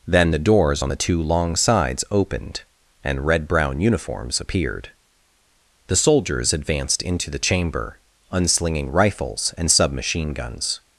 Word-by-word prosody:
Then 85 -1 +4
the 80 - +1
doors 75 -6 +3
on 65 - -3
the 70 - -4
two 85 +2 -1
long 85 +1 -1
sides 65 -5 +2
opened, 100 -2 -3 0.4
and 70 0 -4
red 80 -1 +1
brown 75 -4 0
uniforms 105 - -1
appeared. - - -5 1.0
The 95 - -1
soldiers 125 - +3
advanced 75 -3 -1
into 90 -1 -4
the 70 -2 -7
Chamber, 85 -5 -2 0.3
unslinging 85 -5 +1
rifles 100 +4 0
and 80 -1 +2
submachine 75 0 +2
guns. - - -5
80 Hz, 135 wpm, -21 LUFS, 70-90 Hz, 1.0 s, Then